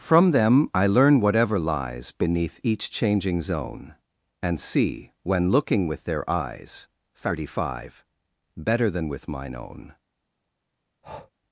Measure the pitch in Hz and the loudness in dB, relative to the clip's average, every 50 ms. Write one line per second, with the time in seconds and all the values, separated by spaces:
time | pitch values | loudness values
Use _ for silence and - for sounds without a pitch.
0 | - - 160 170 190 185 147 123 110 110 123 139 151 - - 92 98 101 98 120 | 2 4 4 6 6 6 4 4 6 6 6 6 4 2 2 2 2 4 4 6
1 | 135 143 147 127 101 104 98 113 117 104 107 92 80 80 78 71 65 62 62 62 | 6 6 6 6 4 4 4 2 2 2 0 -2 0 -2 -2 -2 -4 -6 -8 -10
2 | 62 - - _ 98 82 87 85 85 82 - - - 113 110 104 - - - - | -12 -14 -4 _ 0 0 2 0 0 -2 -4 -4 -2 -2 -2 -2 -6 -8 -4 -2
3 | - 104 104 101 90 98 87 85 78 92 87 78 64 58 55 55 - - - _ | 0 2 0 0 0 0 -2 -2 -2 -2 -4 -4 -4 -6 -10 -12 -14 -16 -20 _
4 | _ _ _ _ _ _ _ _ - 87 87 78 - - - 151 117 82 58 - | _ _ _ _ _ _ _ _ -2 -2 -2 -2 -4 -2 0 0 0 0 -2 -8
5 | - - _ _ _ 85 95 90 87 90 104 143 - - 135 104 92 78 76 - | -14 -20 _ _ _ -2 0 2 2 4 2 2 2 2 0 0 0 -2 -4 -6
6 | _ - 80 76 - - 87 87 71 60 55 - - - - - - _ _ _ | _ -4 -4 -4 -2 -2 -2 -2 -2 -6 -10 -14 -14 -16 -16 -16 -16 _ _ _
7 | _ _ _ _ - 110 87 73 78 71 - - 85 69 62 60 58 62 _ - | _ _ _ _ -6 -4 -4 -4 -6 -6 -4 -4 -4 -4 -4 -8 -12 -14 _ -20
8 | _ _ _ _ _ _ _ _ _ _ _ 82 76 113 113 117 120 107 85 87 | _ _ _ _ _ _ _ _ _ _ _ -6 -2 -2 0 2 0 0 0 0
9 | 82 76 71 65 - - 73 67 69 65 62 60 55 50 - - 53 58 - _ | -2 -2 -4 -6 -6 -8 -8 -8 -8 -10 -10 -12 -12 -14 -14 -16 -16 -18 -20 _
10 | _ _ _ _ _ _ _ _ _ _ _ _ _ _ _ _ _ _ _ _ | _ _ _ _ _ _ _ _ _ _ _ _ _ _ _ _ _ _ _ _
11 | _ - - - - _ _ _ _ _ | _ -18 -18 -18 -18 _ _ _ _ _